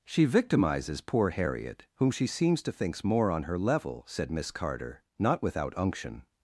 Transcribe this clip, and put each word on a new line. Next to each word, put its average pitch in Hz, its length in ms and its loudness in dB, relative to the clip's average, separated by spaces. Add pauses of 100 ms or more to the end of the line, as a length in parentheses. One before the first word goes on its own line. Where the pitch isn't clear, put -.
"She - 200 4
victimizes 85 800 2
poor 107 240 2
Harriet, 64 580 -4 (100)
whom 131 160 2
she 127 140 -2
seems 165 380 2
to 143 80 -4
thinks 90 320 -4
more 107 260 4
on 80 140 0
her 87 140 -4
level," 90 500 -2
said - 240 -6
Miss 78 200 -4
Carter, 62 520 -6 (140)
not 127 240 2
without 78 360 -4
unction. 62 460 -4 (200)